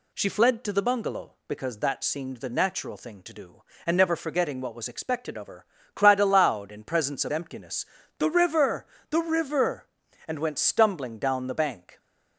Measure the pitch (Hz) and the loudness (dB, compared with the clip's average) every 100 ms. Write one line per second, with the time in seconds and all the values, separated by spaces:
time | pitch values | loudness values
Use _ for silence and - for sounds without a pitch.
0 | _ - 196 - 240 226 - 190 202 254 | _ -4 -4 4 4 2 -2 0 0 -2
1 | 151 104 85 _ _ 147 131 107 139 127 | -4 -6 -10 _ _ -6 -4 -2 -2 -2
2 | - 143 131 123 127 127 185 - 127 104 | -6 -4 -6 -6 -4 0 -2 -2 -10 -10
3 | 117 101 - 104 90 85 _ - - 175 | -12 -14 -14 -14 -16 -18 _ -8 -2 2
4 | 180 165 165 147 165 131 127 113 120 - | 2 2 -2 -2 -2 -4 -6 -8 -10 -8
5 | - 190 - 107 101 90 _ _ _ - | -4 -4 -4 -10 -12 -16 _ _ _ 4
6 | 208 202 202 196 165 110 101 104 107 165 | 6 6 6 6 6 2 -6 -14 -2 0
7 | 135 143 127 151 170 113 87 - - - | 0 -4 -2 -4 -4 -12 -10 -10 -10 -18
8 | _ _ 311 339 349 311 269 156 - - | _ _ 2 4 4 4 2 0 -8 -20
9 | _ 311 330 320 277 285 214 113 _ _ | _ -2 2 -2 0 2 2 0 _ _
10 | _ _ - 151 156 147 - - 214 170 | _ _ -8 -2 -2 0 0 4 4 4
11 | 127 113 135 131 127 127 151 98 - - | -6 -2 0 0 -2 -2 -2 -4 -18 -20
12 | _ _ _ | _ _ _